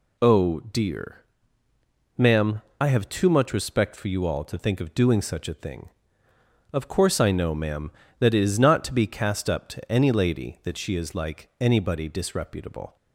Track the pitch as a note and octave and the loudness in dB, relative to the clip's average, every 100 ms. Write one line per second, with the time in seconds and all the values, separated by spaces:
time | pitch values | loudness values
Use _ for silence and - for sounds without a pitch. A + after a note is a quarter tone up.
0 | _ _ A#2+ G#2+ F2+ E2 A2 A#2 G2+ A#1 | _ _ 4 6 4 -2 -4 -4 -2 -4
1 | G1+ - _ _ _ _ _ _ _ _ | -10 -16 _ _ _ _ _ _ _ _
2 | _ - B2 A2 G#2+ G#2+ _ _ C#3+ B2+ | _ 2 4 6 2 -2 _ _ 0 0
3 | G2 - F#3 D#3 B2 G#2 - - G2+ - | -2 0 2 4 2 -4 -2 -2 -2 -4
4 | G2+ F#2 F2 C#2+ D2+ F2 A2 F#2 E2+ - | -6 -2 -2 -4 -6 -4 -4 -4 -4 0
5 | B2 G#2+ - E2 - D#2 - B1+ - _ | 2 2 -2 -8 -8 -10 -12 -12 -18 _
6 | _ _ _ _ _ _ _ C#3 - - | _ _ _ _ _ _ _ -8 -4 2
7 | F#3+ - A2 F#2 E2+ D2+ D#2 D2 D2+ _ | 2 4 2 2 0 -2 -4 -6 -10 _
8 | _ _ A#2+ A2 G2+ G#2 C3+ D#3+ - B2 | _ _ 0 2 0 4 4 4 0 -2
9 | G#2 - G#2 G#2 - E2 - - - A#2 | -2 -2 -4 -4 -4 -6 -8 -18 -2 2
10 | C#3 A2 F2+ C#2+ B1 - - D#2+ - F2+ | 2 2 0 -2 -8 -10 -10 -8 -6 -4
11 | D#2+ F2+ D#2+ D#2+ - _ A#2+ A#2 F2+ E2 | -4 -6 -8 -10 -20 _ 2 2 0 -4
12 | D#2+ F#2 E2+ F2 D#2+ E2 - - - _ | -6 -8 -6 -8 -8 -12 -14 -14 -16 _
13 | _ | _